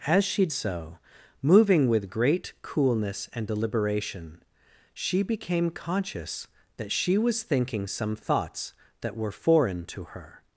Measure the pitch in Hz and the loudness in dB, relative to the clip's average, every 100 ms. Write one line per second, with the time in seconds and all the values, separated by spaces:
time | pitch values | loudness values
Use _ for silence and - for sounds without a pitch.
0 | - 180 196 - 90 - 101 87 82 85 | 4 2 2 0 0 0 -4 -4 -8 -14
1 | _ - - _ 135 196 202 170 131 110 | _ -20 -20 _ 6 8 8 4 6 2
2 | 98 110 123 180 - - - - 135 113 | 0 0 2 2 -4 -16 -6 0 2 2
3 | 104 98 - 120 110 107 110 113 104 104 | -2 -6 -8 -6 -4 -2 0 0 0 -2
4 | - 92 82 80 _ _ _ _ _ - | -4 -10 -12 -16 _ _ _ _ _ -10
5 | - 185 196 220 - 175 170 170 - 190 | -2 0 0 -4 -2 0 0 -4 -4 -4
6 | 190 90 76 - - _ _ - 104 - | -4 -8 -10 -12 -14 _ _ -10 -6 -4
7 | - 196 240 226 - 135 123 107 98 - | 0 2 2 -2 0 0 0 -4 -4 -4
8 | 107 107 - 139 80 - - _ _ _ | -4 -4 -2 -2 -2 -10 -14 _ _ _
9 | 113 110 107 - - 160 113 90 85 - | -8 -4 -6 0 4 4 4 -2 -8 -12
10 | 87 92 80 - _ | -10 -12 -16 -20 _